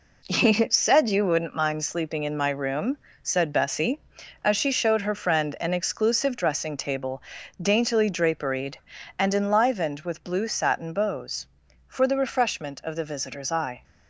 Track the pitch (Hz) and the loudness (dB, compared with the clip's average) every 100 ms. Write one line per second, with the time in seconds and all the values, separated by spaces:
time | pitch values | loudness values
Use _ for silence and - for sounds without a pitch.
0 | _ _ - 180 - 214 226 - - 285 | _ _ -4 2 4 4 2 2 6 4
1 | 233 196 196 165 165 160 156 151 151 175 | 6 2 4 2 0 0 0 0 -2 -2
2 | 160 156 147 151 143 139 135 139 208 285 | -2 -2 -2 0 0 0 -2 0 -2 -4
3 | - - - 180 160 143 - - 170 294 | -10 -12 -2 0 2 2 0 0 -2 -2
4 | - - - - - 208 277 254 226 220 | -8 -20 -20 -2 0 2 0 0 2 2
5 | 202 202 185 160 151 - 170 180 - - | 0 -2 0 2 0 -4 -2 -2 -4 0
6 | 220 233 277 247 170 - 160 147 - 135 | 2 2 0 0 0 0 -6 -6 -4 -4
7 | 135 131 - - - - 180 214 240 220 | -4 -6 -10 -18 -18 -4 2 2 2 2
8 | 214 175 165 160 139 131 135 - _ - | 2 2 0 2 -2 -2 -4 -10 _ -20
9 | - - 196 202 202 208 247 214 156 147 | -16 -2 0 2 4 4 4 2 -2 -2
10 | 175 165 - 180 220 - 147 - 165 165 | -6 -8 -4 -2 -2 -2 0 0 -2 -2
11 | 214 143 123 - - _ _ _ _ - | -2 -2 -8 -10 -12 _ _ _ _ 0
12 | 262 269 262 - 240 - 147 139 160 160 | 2 2 0 2 0 0 -8 -6 -6 -4
13 | 151 143 135 139 135 165 139 123 _ _ | -4 -6 -6 -8 -4 -2 -2 -8 _ _